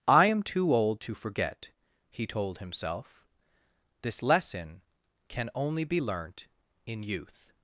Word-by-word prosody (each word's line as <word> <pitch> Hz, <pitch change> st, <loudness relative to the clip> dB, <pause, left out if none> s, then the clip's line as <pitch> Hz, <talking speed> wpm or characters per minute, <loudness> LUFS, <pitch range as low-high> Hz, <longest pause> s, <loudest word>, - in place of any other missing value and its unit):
I 180 Hz, -, +11 dB
am 215 Hz, 0 st, +4 dB
too 185 Hz, -6 st, +2 dB
old 110 Hz, -2 st, +3 dB
to -, -, -6 dB
forget," -, -, -4 dB, 0.4 s
he 115 Hz, -, -5 dB
told 100 Hz, -4 st, -4 dB
himself;" 90 Hz, -3 st, -6 dB, 0.8 s
this 120 Hz, -1 st, -3 dB
lesson 95 Hz, -, +2 dB, 0.5 s
can 120 Hz, -1 st, -4 dB
only 150 Hz, +4 st, -1 dB
be 175 Hz, +3 st, +1 dB
learnt 90 Hz, -, -4 dB, 0.4 s
in 110 Hz, -2 st, -7 dB
youth." 105 Hz, -2 st, -8 dB
115 Hz, 135 wpm, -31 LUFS, 100-160 Hz, 0.8 s, I